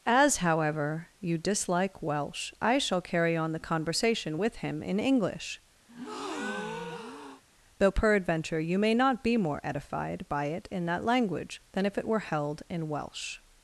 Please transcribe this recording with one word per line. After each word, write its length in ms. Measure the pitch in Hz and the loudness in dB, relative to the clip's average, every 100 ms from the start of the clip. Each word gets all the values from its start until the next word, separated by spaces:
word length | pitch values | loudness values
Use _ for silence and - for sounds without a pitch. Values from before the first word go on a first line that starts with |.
As, 320 | - 247 285 - | 4 6 6 6
however, 720 | 175 160 156 151 147 160 170 _ | 4 4 2 0 -2 -2 -8 _
you 180 | 180 165 | -4 0
dislike 640 | 170 208 - 175 190 - | 0 0 0 0 0 -2
Welsh, 520 | 160 147 143 - - - | -2 -2 -4 -6 -10 -2
I 200 | - 269 | 2 2
shall 220 | - 185 | 2 -2
carry 360 | - 175 170 165 | 0 2 2 2
on 140 | 160 | -2
the 80 | 160 | -4
conversation 800 | - 160 156 160 226 226 - 156 | -2 -2 0 0 0 0 -4 -2
with 180 | 220 - | -2 -2
him 260 | 147 151 | -6 -6
in 160 | - 190 | -2 0
English, 640 | 262 262 180 - - - _ _ _ 240 262 427 370 320 208 208 214 156 170 165 233 269 - - _ _ - _ | 2 2 2 -4 -12 -12 _ _ _ -14 -12 -8 -6 -6 -6 -6 -6 -8 -8 -10 -12 -14 -16 -18 _ _ -20 _
though 140 | 196 | 4
peradventure 720 | - 220 208 180 160 - 160 | 6 4 4 2 -2 0 -2
you 180 | 160 185 | 2 2
may 160 | 214 | 4
not 280 | 233 269 233 | 4 4 2
be 140 | 226 233 | 2 2
more 240 | 165 143 | 2 -2
edified 640 | - 143 - 151 156 175 190 | -4 -6 -4 -4 -4 -6 -4
by 160 | 143 | -2
it 240 | 147 170 - | -2 -4 -6
in 140 | 196 | -4
that 180 | 170 175 | -2 0
language 580 | 226 254 214 - - - - | 2 2 2 -2 -6 -14 -6
than 120 | 196 | -2
if 120 | 196 - | 0 0
it 100 | - | 0
were 120 | 220 | -2
held 440 | - 151 147 151 - | 0 -2 -2 -6 -6
in 180 | 170 156 | -6 -4
Welsh." 520 | 147 - - - - _ _ | -6 -6 -10 -12 -12 _ _